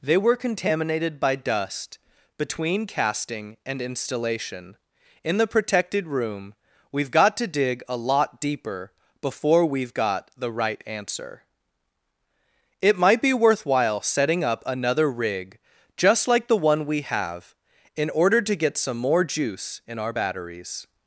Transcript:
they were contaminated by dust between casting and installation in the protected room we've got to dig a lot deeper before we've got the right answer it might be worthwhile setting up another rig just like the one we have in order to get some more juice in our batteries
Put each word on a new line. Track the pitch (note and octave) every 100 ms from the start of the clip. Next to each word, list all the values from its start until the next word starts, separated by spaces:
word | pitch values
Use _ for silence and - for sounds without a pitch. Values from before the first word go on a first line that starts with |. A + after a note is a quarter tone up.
they | C3 F3
were | G#3+
contaminated | A#3+ B3 A3 F#3 D#3+ D#3+ D#3+ E3 D3
by | C3+
dust | C3 B2+ G#2+ G2 - - - _ _ _ -
between | D3 - D#3+ G3 A3
casting | - A2+ G#2+ - A2+ G#2 A2+
and | - C3+
installation | B2 B2+ - B2 A#2 A2+ - F#2 F2+ - _ _ _ _
in | D#3 G3
the | A3+
protected | A3+ - F3+ F#3 G3+ E3
room | C3+ A2+ G2+ G2 - _ _ _
we've | C#3+ C#3
got | D#3+ G3+ G#3
to | A#3
dig | D3 C3 B2 -
a |
lot | B2 A#2 C#3 - -
deeper | D3 D3 A2 F#2+ F#2+ _ _ _
before | C#3 - D3+ E3
we've | E3 C#3 B2
got | - A2 F#2+ -
the | _ A#2+
right | A2+ A2 G#2+ -
answer | A2 G2+ - - - _ _ _ _ _ _ _ _ _ _ _ _ _ _
it | G3 F#3
might | F3+ A#3
be | C4+
worthwhile | B3+ A3+ A3 C#3 C3 A#2 G#2
setting | - - C#3+ F3
up | C3+ A2+
another | - C3 B2 B2+ D#3
rig | A#2+ A2+ F#2+ F#2+ - _ _ _ -
just | F#3 A#3 -
like | A#3+ A#3
the | A3
one | D#3 D3+
we | C#3+ D3+
have | C#3 A2 F2+ F2 - _ _ _ _ -
in | D3+
order | D3+ F#3 A3+
to | G#3
get | F#3 D#3 -
some | - A#2+
more | B2+ E3
juice | E3+ D#3 C3 F#2+ - -
in | - A#2
our | A2
batteries | A2+ G2 F#2 F2 F2 F2 - - _